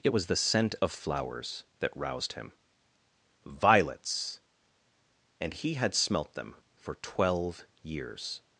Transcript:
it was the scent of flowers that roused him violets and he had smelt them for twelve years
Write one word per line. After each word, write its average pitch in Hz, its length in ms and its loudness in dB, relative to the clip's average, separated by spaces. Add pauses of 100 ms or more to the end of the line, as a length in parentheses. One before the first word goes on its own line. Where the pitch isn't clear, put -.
it 135 100 4
was 104 160 0
the 92 80 2
scent 110 480 2
of 98 100 0
flowers 65 720 -6 (160)
that - 160 -2
roused 131 380 -6
him - 180 -10 (920)
violets - 960 4 (1000)
and 85 140 -4
he 160 200 -4
had 123 200 0
smelt - 400 0
them 57 200 -8 (240)
for - 180 -8
twelve 87 720 0 (160)
years 80 580 -8 (200)